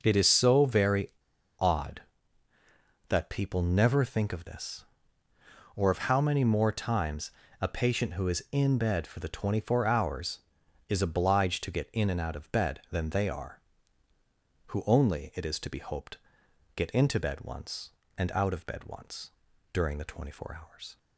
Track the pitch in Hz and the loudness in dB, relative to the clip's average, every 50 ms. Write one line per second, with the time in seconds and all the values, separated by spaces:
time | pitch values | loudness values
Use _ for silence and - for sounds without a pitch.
0 | - 110 101 101 101 - - - - 123 127 139 147 131 110 107 98 101 101 101 | 4 4 4 4 4 4 4 6 6 6 6 6 4 4 4 4 4 4 2 0
1 | 95 - _ _ _ _ _ _ _ _ _ _ - 90 82 73 69 71 76 - | -2 -4 _ _ _ _ _ _ _ _ _ _ 2 2 2 2 -2 -8 -12 -14
2 | - _ _ _ _ _ _ _ _ _ _ _ _ _ _ _ _ _ _ _ | -18 _ _ _ _ _ _ _ _ _ _ _ _ _ _ _ _ _ _ _
3 | _ _ 101 85 - _ - - 101 - - 90 87 87 87 98 110 120 131 143 | _ _ 0 0 0 _ -6 -6 -4 -2 0 0 2 2 4 4 4 4 4 2
4 | 131 - - 113 107 104 - 85 85 - - - - - - - - _ _ _ | 0 0 0 -2 -2 -2 -4 -8 -10 -14 -14 -14 -14 -14 -14 -16 -20 _ _ _
5 | _ _ _ _ _ _ _ _ _ - - - - - - - 101 95 92 - | _ _ _ _ _ _ _ _ _ -20 -20 -20 -20 -16 -4 2 4 4 4 2
6 | - - 131 135 147 151 143 143 131 117 107 107 110 110 107 - - - 117 104 | 0 2 2 2 4 2 2 4 4 4 4 4 4 2 2 -2 -4 -2 0 0
7 | 82 78 73 76 - - _ - - _ - _ 95 - - - 123 123 120 - | 0 -2 -4 -6 -8 -12 _ -20 -20 _ -6 _ -4 -4 -2 0 0 0 0 0
8 | - - 90 92 95 90 87 - - _ - 143 143 139 135 120 113 110 101 85 | -2 -4 -2 -2 0 0 0 -2 -4 _ 0 2 2 2 2 2 2 0 0 0
9 | 80 - - - 82 80 - - - 101 104 110 - - 120 123 110 107 120 117 | -2 -6 -10 -8 -8 -8 -8 -4 -2 0 0 0 0 0 0 0 2 2 2 2
10 | 98 76 69 64 - - - - _ _ _ _ _ _ _ _ _ _ 104 90 | 0 -2 -4 -6 -8 -8 -10 -10 _ _ _ _ _ _ _ _ _ _ 0 0
11 | 98 85 82 87 87 92 98 101 98 92 - - - - 87 85 71 _ - 113 | 0 0 0 2 4 4 4 4 2 0 -2 -4 -8 -6 -6 -6 -8 _ -2 -2
12 | 107 101 90 87 82 82 78 73 73 _ - 110 98 71 65 - _ _ - 85 | 0 0 0 -2 -2 -4 -6 -8 -10 _ 0 0 0 0 -2 -8 _ _ -4 -2
13 | 80 80 - 98 104 95 67 71 65 - - _ _ _ _ _ _ _ _ _ | -2 0 0 0 -2 -2 -4 -6 -10 -12 -14 _ _ _ _ _ _ _ _ _
14 | _ _ _ _ _ _ _ _ _ _ _ _ _ - - 101 - - 113 139 | _ _ _ _ _ _ _ _ _ _ _ _ _ -6 -6 -4 2 4 4 6
15 | 135 107 85 71 71 78 - - - 78 78 - - 73 - 67 - - 76 69 | 6 4 0 -2 -6 -8 -8 -6 -6 -6 -6 -6 -8 -8 -8 -8 -8 -8 -8 -8
16 | - - - - _ _ _ _ _ _ _ _ _ _ _ - 87 - - 123 | -8 -12 -20 -20 _ _ _ _ _ _ _ _ _ _ _ -4 -4 0 2 2
17 | 135 139 - - 78 73 69 - - - - 71 - - - - - - _ _ | 2 2 0 -2 -2 -4 -6 -6 -10 -12 -10 -12 -12 -12 -12 -14 -14 -16 _ _
18 | _ _ _ - 92 87 - 98 98 95 90 87 - - - - - - - - | _ _ _ -4 -4 -2 0 0 0 0 -2 -4 -8 -10 -12 -10 -10 -14 -16 -16
19 | - _ - - - - _ _ _ _ _ _ _ _ - 92 82 76 73 73 | -16 _ -14 -14 -14 -16 _ _ _ _ _ _ _ _ -2 0 0 0 -2 -6
20 | 73 - - - 76 71 - - - - - 80 78 - - - - - - _ | -8 -10 -10 -12 -12 -12 -12 -12 -12 -12 -12 -14 -16 -20 -20 -20 -20 -20 -20 _
21 | _ _ _ | _ _ _